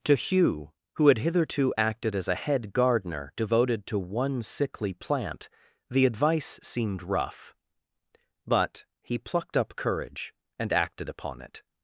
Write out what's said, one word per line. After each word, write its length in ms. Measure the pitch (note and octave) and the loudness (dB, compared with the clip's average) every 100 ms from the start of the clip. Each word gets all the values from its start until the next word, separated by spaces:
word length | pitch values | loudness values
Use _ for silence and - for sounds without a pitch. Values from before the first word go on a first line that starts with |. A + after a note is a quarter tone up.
To 100 | - | 4
Hugh, 580 | C#3+ - F#3 D#3+ D2+ D2+ _ _ | 2 4 4 4 2 -8 _ _
who 140 | - D3 | 4 6
had 100 | A#2+ | 6
hitherto 540 | C#3 E3+ D#3+ - C3+ - | 2 0 0 2 0 2
acted 380 | A2 A2 A2 | 0 0 -2
as 120 | G2 F#2 | -2 -2
a 80 | |
head 380 | F2+ - C#3 G#2+ | -2 0 -2 0
gardener 640 | B2 B2+ A#2 F#2 D2+ C#2+ - | 0 2 2 0 -6 -6 -6
devoted 500 | G#2+ A#2 B2 A2+ - | 2 2 2 0 -2
to 100 | G#2 | -4
one 440 | F2+ G#2 C3+ C3 | -2 -2 -2 -2
sickly 520 | A2 - C#3+ - G2+ | -4 -2 -4 -2 -4
plant, 560 | F2+ - C#3+ F#2+ D2 - _ _ _ _ | -4 -4 -4 -4 -8 -14 _ _ _ _
the 160 | B2+ C3 | 2 2
advice 520 | A2 D3+ E3 - - | 2 0 2 -2 -6
seemed 400 | - B2 A2 F#2+ | -4 -2 -2 -2
rough« 520 | F2 F#2 C#2 - - _ _ _ _ _ _ _ _ _ - | -2 -2 -2 -8 -20 _ _ _ _ _ _ _ _ _ 0
But 380 | A2+ F2+ - - _ | 0 0 -6 -18 _
he 160 | _ A#2+ | _ -8
plucked 400 | - F3 - C#3 | -2 -4 0 -2
up 180 | A2 - | -2 -4
courage, 580 | A#2+ F2+ C2 C#2+ - _ _ - | -2 -2 -4 -10 -14 _ _ -8
and 140 | A2 | 0
acted 380 | E2+ E2+ - D#2 | 0 0 -4 -8
upon 320 | - D#2 B1 | -6 -8 -8
it. 220 | A#1+ - _ _ | -14 -16 _ _